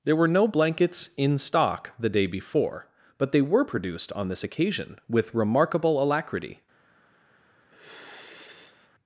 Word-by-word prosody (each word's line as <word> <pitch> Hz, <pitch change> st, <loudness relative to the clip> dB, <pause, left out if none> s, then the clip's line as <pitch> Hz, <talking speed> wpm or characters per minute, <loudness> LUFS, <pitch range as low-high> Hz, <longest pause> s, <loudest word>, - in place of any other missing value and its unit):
There 155 Hz, -, +3 dB
were 165 Hz, +1 st, +4 dB
no 190 Hz, +7 st, +4 dB
blankets 175 Hz, -2 st, +1 dB
"in 140 Hz, 0 st, +1 dB
stock" 140 Hz, +4 st, 0 dB
the 115 Hz, -1 st, 0 dB
day 100 Hz, -1 st, +2 dB
before, 95 Hz, +1 st, -3 dB, 0.3 s
but 135 Hz, 0 st, -1 dB
they 150 Hz, -, +5 dB
were 145 Hz, -, +3 dB
produced 90 Hz, -, -4 dB
on 100 Hz, -2 st, -5 dB
this 90 Hz, -, -3 dB
occasion 180 Hz, +5 st, -3 dB
with 115 Hz, 0 st, 0 dB
remarkable 155 Hz, +7 st, +2 dB
alacrity. 145 Hz, +2 st, -2 dB
145 Hz, 125 wpm, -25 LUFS, 115-165 Hz, 0.3 s, they